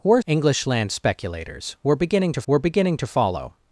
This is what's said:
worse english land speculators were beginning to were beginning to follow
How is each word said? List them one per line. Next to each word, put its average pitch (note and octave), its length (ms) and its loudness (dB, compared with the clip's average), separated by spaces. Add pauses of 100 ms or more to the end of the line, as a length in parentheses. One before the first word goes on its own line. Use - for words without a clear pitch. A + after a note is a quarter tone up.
worse A3+ 240 4
english D3+ 400 0
land A2+ 240 0
speculators E2+ 880 -6
were D3 140 2
beginning F3 380 0
to C3+ 120 -4
were C#3 140 2
beginning F3 380 0
to C3+ 100 -4
follow F2+ 480 -2 (160)